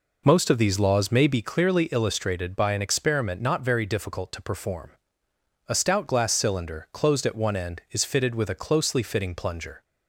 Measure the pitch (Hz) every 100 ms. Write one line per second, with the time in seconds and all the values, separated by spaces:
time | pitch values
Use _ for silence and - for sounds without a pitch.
0 | _ _ 139 175 - 123 107 95 98 101
1 | 98 120 151 131 - - 180 180 165 127
2 | 107 - 98 90 90 98 104 101 101 -
3 | 156 147 107 90 120 180 127 120 104 107
4 | - 95 92 - - 98 107 87 69 _
5 | _ _ _ _ _ _ - - - 196
6 | 131 123 113 - 113 95 82 80 - -
7 | 151 143 120 110 110 101 87 87 _ -
8 | - - 123 113 104 92 - 156 - 135
9 | 107 110 95 87 95 85 80 - _ _